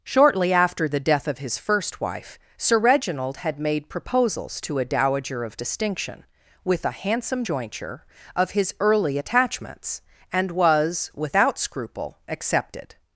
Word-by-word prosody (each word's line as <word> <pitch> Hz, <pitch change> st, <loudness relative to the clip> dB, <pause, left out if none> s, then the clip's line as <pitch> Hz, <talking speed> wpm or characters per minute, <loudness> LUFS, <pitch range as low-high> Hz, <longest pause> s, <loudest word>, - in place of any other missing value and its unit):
Shortly 260 Hz, -10 st, +5 dB
after 180 Hz, -3 st, +3 dB
the 145 Hz, 0 st, -1 dB
death 145 Hz, +1 st, +2 dB
of 145 Hz, -4 st, -2 dB
his 135 Hz, -4 st, -3 dB
first 210 Hz, -2 st, -1 dB
wife, -, -, -6 dB, 0.2 s
Sir 230 Hz, -1 st, +4 dB
Reginald 175 Hz, -, +2 dB
had 155 Hz, -4 st, -4 dB
made 150 Hz, 0 st, -2 dB
proposals 250 Hz, -4 st, -1 dB
to 145 Hz, -4 st, -3 dB
a 130 Hz, -, 0 dB
dowager 135 Hz, -1 st, 0 dB
of 115 Hz, -2 st, -9 dB
distinction, 195 Hz, -, -4 dB, 0.4 s
with 185 Hz, -2 st, 0 dB
a -, -, +1 dB
handsome 240 Hz, +5 st, -2 dB
jointure, 135 Hz, -, -6 dB, 0.3 s
of 185 Hz, 0 st, +1 dB
his 200 Hz, -2 st, 0 dB
early 205 Hz, -9 st, +3 dB
attachments, 245 Hz, -, -1 dB, 0.3 s
and 185 Hz, 0 st, 0 dB
was, 165 Hz, -1 st, +3 dB
without 150 Hz, -1 st, +2 dB
scruple, -, -, -5 dB
accepted. -, -, -3 dB
175 Hz, 140 wpm, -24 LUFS, 145-210 Hz, 0.4 s, Shortly